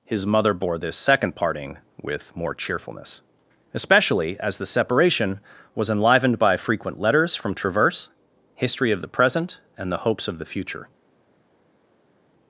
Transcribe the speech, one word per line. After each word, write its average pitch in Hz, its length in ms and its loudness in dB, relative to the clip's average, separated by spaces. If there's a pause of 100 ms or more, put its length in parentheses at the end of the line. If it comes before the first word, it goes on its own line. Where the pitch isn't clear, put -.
His 101 200 -2
mother 104 280 2
bore 90 240 -2
this 80 200 -4
second 113 380 2
parting 76 420 -4 (240)
with - 340 -8
more 82 180 -4
cheerfulness, - 680 -8 (520)
especially 107 640 2
as 104 180 -2
the 98 80 -6
separation 120 720 2 (360)
was 110 140 -2
enlivened 117 480 4
by 98 200 4
frequent 104 420 -4
letters 147 360 2
from 101 180 -6
Traverse, 104 560 0 (460)
history 127 360 0
of 95 100 0
the 78 60 -10
present 165 540 0 (160)
and 92 140 -6
the 87 80 -2
hopes - 280 -2
of 85 120 -8
the - 60 -8
future. - 420 -10 (1600)